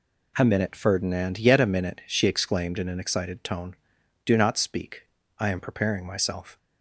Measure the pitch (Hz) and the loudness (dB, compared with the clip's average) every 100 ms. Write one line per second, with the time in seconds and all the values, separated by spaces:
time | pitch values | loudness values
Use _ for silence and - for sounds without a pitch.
0 | _ _ _ - 123 95 92 - 110 95 | _ _ _ 2 4 4 0 0 2 2
1 | 92 90 92 95 110 135 113 95 90 - | 0 -2 -4 2 4 6 4 0 -2 -8
2 | - - 104 - - 95 87 87 90 90 | -8 0 0 0 -2 -2 -2 -4 -4 -6
3 | - 98 90 95 - 87 90 - _ _ | -4 -6 -6 -10 -8 -8 -8 -14 _ _
4 | _ _ - 113 107 - - 87 85 - | _ _ 2 4 4 2 -4 -6 -10 -18
5 | _ _ _ _ 104 90 - - 107 101 | _ _ _ _ -4 -4 -8 -4 -2 -2
6 | 90 95 - 92 - - _ _ | -6 -6 -6 -6 -14 -20 _ _